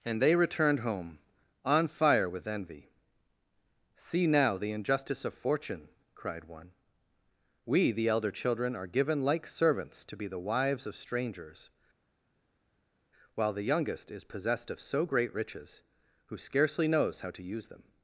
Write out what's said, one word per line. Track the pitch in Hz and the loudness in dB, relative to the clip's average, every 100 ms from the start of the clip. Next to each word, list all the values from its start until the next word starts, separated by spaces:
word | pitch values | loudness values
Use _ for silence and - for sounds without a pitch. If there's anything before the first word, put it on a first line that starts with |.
And | 117 113 | -2 4
they | 135 | 4
returned | 175 165 - 151 143 | 6 2 4 4 4
home, | 117 98 85 78 _ _ _ _ | 0 -2 -6 -12 _ _ _ _
on | 127 151 165 | 2 2 2
fire | - 156 120 92 | 4 4 6 2
with | 90 98 | -2 -4
envy. | 107 85 76 - _ _ _ _ _ _ _ _ _ _ | -6 -6 -12 -16 _ _ _ _ _ _ _ _ _ _
"See | - - 180 | -20 -4 2
now | 170 147 127 95 | 4 6 4 2
the | 104 | -2
injustice | 107 104 135 - 131 | -2 0 0 0 -4
of | 113 | -4
fortune!" | - 123 147 - 87 76 _ _ | -4 -2 -2 -2 -8 -10 _ _
cried | - 98 85 | -10 -8 -8
one. | 82 80 87 _ _ _ _ _ _ _ _ _ - | -12 -14 -16 _ _ _ _ _ _ _ _ _ 0
"We, | 156 160 | 4 4
the | 107 110 | 2 2
elder | 113 104 | 2 0
children, | - 127 113 123 | -2 -2 0 -2
are | 113 92 117 | -4 -2 0
given | 139 147 | 2 2
like | 135 165 | 2 0
servants | - - 165 113 71 - | -4 2 2 2 -4 -12
to | - 98 | -14 -8
be | |
the | 101 90 | -6 -4
wives | 92 117 135 131 107 | -2 0 0 -2 -6
of | |
strangers, | - - 120 123 95 78 - - _ _ _ _ _ _ _ _ _ _ _ _ _ _ _ _ - | -10 -6 -4 -4 -6 -14 -16 -20 _ _ _ _ _ _ _ _ _ _ _ _ _ _ _ _ -2
while | 107 | 0
the | 101 107 | 0 0
youngest | 160 131 80 - | 0 0 -4 -8
is | 104 | -14
possessed | - 104 98 117 - | -10 -4 -2 -2 -4
of | 120 | -10
so | - 139 165 | -4 -2 2
great | 131 120 | 0 0
riches, | 104 - 78 73 - _ _ _ _ _ | -4 -6 -8 -14 -20 _ _ _ _ _
who | 104 | -12
scarcely | - 135 147 - 156 | -2 0 2 2 2
knows | 160 107 - | 2 0 -2
how | 92 | -10
to | - | -10
use | 90 110 - | -8 -8 -10
them. | - _ _ | -20 _ _